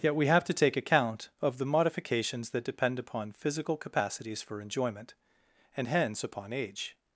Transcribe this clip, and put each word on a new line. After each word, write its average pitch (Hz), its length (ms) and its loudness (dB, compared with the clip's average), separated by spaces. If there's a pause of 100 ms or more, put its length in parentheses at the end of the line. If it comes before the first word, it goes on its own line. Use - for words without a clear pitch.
Yet 147 140 2
we 151 100 4
have 170 200 6
to 180 80 -2
take 147 220 4
account 120 540 2 (140)
of 131 160 0
the 131 60 0
modifications 139 840 0
that 120 140 -2
depend 127 340 -2
upon 110 360 -6
physical 151 440 -4
capacities 110 640 -4
for 107 180 -10
enjoyment, 107 540 -4 (640)
and 127 100 -2
hence 123 360 0
upon 101 280 -8
age. 113 460 -8 (180)